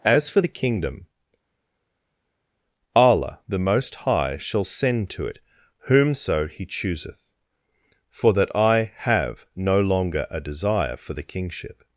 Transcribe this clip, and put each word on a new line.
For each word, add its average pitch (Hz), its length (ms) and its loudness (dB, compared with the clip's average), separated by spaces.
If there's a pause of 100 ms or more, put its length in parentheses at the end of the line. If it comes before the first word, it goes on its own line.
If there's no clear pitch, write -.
As 123 260 4
for 202 120 2
the 175 160 0
kingdom, 87 520 -4 (1900)
Allah 120 540 4
the 101 100 -2
Most 98 380 0 (100)
High 71 320 0
shall 101 260 -4
send 117 460 -2
to - 160 -8
it - 140 -10 (480)
whomso 131 580 2
He - 180 -12
chooseth, - 720 -8 (720)
for - 260 2
that 98 200 0
I 110 440 2
have 82 580 -2
no 95 240 2
longer 92 500 0
a 78 100 -6
desire 73 560 -2
for - 180 -12
the 71 100 -8
kingship." - 580 -10 (160)